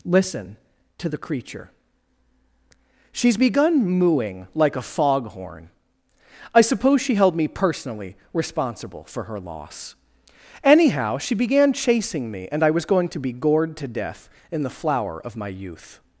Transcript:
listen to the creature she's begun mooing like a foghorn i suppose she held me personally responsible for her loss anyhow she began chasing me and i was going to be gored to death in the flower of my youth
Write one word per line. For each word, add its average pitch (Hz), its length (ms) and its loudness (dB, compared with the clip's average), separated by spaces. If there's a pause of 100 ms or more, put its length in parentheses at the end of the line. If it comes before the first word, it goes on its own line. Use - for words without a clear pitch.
listen 143 520 0 (400)
to 170 120 -6
the 147 100 -4
creature 110 540 -8 (1400)
she's 233 260 2
begun 262 500 4
mooing 147 680 0
like 151 220 2
a 127 60 -4
foghorn 98 880 -2 (840)
i 233 60 10
suppose 254 400 2
she 233 140 -2
held 190 220 4
me 156 120 0
personally 110 680 -4 (160)
responsible 120 720 -6
for 107 200 -8
her 107 140 -8
loss 80 560 -14 (680)
anyhow 156 540 4
she - 160 -4
began 262 380 2
chasing 185 580 -2
me 95 200 -8
and 156 120 0
i 156 80 6
was 160 140 0
going 180 260 2
to - 80 -10
be 127 140 -4
gored 151 460 0
to 147 80 -6
death 107 420 -8 (220)
in 156 120 -4
the 131 80 -4
flower 113 540 -2
of 110 120 -10
my 104 120 -8
youth 95 520 -12 (200)